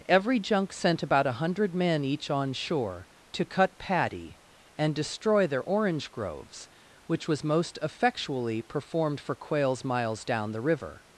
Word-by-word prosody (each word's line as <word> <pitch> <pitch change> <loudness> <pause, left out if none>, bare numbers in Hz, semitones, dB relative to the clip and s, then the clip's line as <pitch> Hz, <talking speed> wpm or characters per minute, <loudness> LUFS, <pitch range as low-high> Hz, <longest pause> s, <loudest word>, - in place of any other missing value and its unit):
Every 195 +9 +6
junk 195 -2 +1
sent 170 -4 +2
about 140 0 +4
a 135 - 0
hundred 180 - 0
men 170 -5 +2
each 145 +3 -2
on 140 -2 0
shore, 90 -6 -3 0.3
to 180 - -1
cut 190 +2 +2
paddy, 145 - -2 0.4
and 155 0 +1
destroy 200 +7 +3
their 135 -7 -1
orange 185 - 0
groves, - - -9 0.4
which 165 -1 -2
was 155 -4 0
most 155 +2 +1
effectually 140 - 0
performed 150 +2 -2
for - - -5
quails 135 -5 0
miles 120 -5 -2
down 110 -4 -2
the 110 - -5
river. 160 +1 -2
155 Hz, 155 wpm, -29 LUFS, 130-180 Hz, 0.4 s, Every